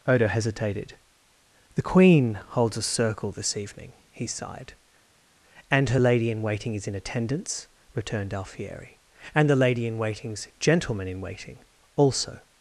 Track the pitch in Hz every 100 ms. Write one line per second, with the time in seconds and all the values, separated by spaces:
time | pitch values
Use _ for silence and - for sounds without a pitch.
0 | - 127 110 107 110 107 107 101 - -
1 | _ _ _ _ _ _ _ - - 185
2 | 185 160 120 101 - - 117 110 - -
3 | 113 101 104 95 - 110 101 - 123 -
4 | _ - 120 - - - - - _ _
5 | _ _ _ _ _ - _ 139 139 127
6 | 123 123 113 110 110 104 120 107 107 101
7 | - 123 113 147 - - - _ _ -
8 | - 110 98 98 98 - 95 82 - _
9 | _ _ - 156 151 135 127 120 117 113
10 | 110 107 117 104 - _ - 170 - 107
11 | 92 92 95 101 - - _ _ _ -
12 | 139 117 - - _ _